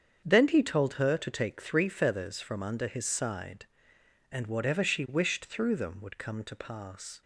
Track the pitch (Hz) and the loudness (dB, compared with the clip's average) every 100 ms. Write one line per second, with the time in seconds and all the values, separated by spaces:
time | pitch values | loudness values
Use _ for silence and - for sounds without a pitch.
0 | _ _ 160 208 285 320 - 156 139 - | _ _ 6 8 8 6 6 2 2 2
1 | 135 156 - - 110 - - 156 190 - | 2 2 -2 -2 -4 -4 0 2 2 2
2 | 139 98 90 - - 107 98 113 123 127 | 2 2 -6 -10 -8 -6 -4 -4 -4 -4
3 | - - 123 95 92 98 - _ _ _ | -4 -2 -2 -4 -8 -14 -20 _ _ _
4 | _ _ _ 131 110 113 120 160 190 - | _ _ _ -8 -4 -2 0 0 0 -2
5 | 135 143 175 - - - 233 196 90 95 | -2 0 0 -2 -8 -4 -2 0 -4 -6
6 | 101 - - 110 107 - - 113 98 95 | -14 -10 -8 -6 -8 -12 -10 -10 -10 -14
7 | - - | -16 -16